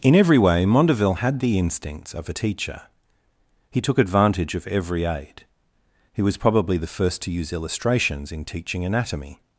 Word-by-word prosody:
In 130 +4 +7
every 170 -8 +7
way 90 -3 +4
Mondeville 110 - +4
had 130 +4 -1
the 115 -6 +1
instincts 80 -4 -5
of - - -10
a - - -5
teacher. 105 -2 -5 0.9
He - - -1
took - - -1
advantage 100 -4 +3
of - - -6
every 90 -4 -2
aid. 80 -5 -7 0.7
He - - -6
was 100 0 +1
probably 110 -6 +2
the 80 -1 -5
first 90 +1 -3
to 90 - -6
use 85 -2 -6
illustrations 80 - -1
in 75 -1 -9
teaching 85 +3 -7
anatomy. 95 -9 -4
95 Hz, 170 wpm, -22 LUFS, 85-110 Hz, 0.9 s, In